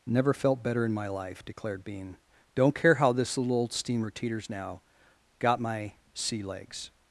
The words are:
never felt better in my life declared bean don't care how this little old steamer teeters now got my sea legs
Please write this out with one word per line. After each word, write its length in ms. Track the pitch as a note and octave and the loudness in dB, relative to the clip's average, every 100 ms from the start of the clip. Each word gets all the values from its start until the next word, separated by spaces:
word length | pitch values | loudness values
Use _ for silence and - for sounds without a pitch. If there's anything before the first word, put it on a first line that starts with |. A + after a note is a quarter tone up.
never 280 | - A#2+ C3+ | 2 2 4
felt 300 | C3+ C#3 C3 | 4 2 2
better 220 | A#2+ A#2+ | 0 0
in 80 | A#2 | 0
my 140 | G#2+ G2+ | -2 -4
life 380 | G2 F#2 F2+ | -6 -8 -12
declared 380 | - - A2 F#2+ | -14 -10 -8 -8
bean 340 | G#2 G2 F#2+ F2 _ _ _ | -10 -12 -12 -16 _ _ _
don't 180 | - C3+ | 4 4
care 220 | - E3+ | 6 4
how 180 | D3+ C#3 | 6 4
this 240 | B2 B2 - | 4 -2 -2
little 160 | B2 | 0
old 200 | A#2+ A#2+ | 0 0
steamer 360 | - - A#2+ A2 | -4 -2 -2 -2
teeters 400 | - A#2+ A2+ - | -6 -6 -6 -8
now 320 | G2+ F#2+ F2 _ _ _ _ _ _ | -10 -8 -12 _ _ _ _ _ _
got 220 | A#2+ A#2+ | 2 2
my 320 | A#2 A2 G#2 _ _ | 0 -4 -8 _ _
sea 280 | - - A2 | -8 -6 -6
legs 480 | G2 F#2+ G2+ - - _ _ | -8 -10 -12 -16 -16 _ _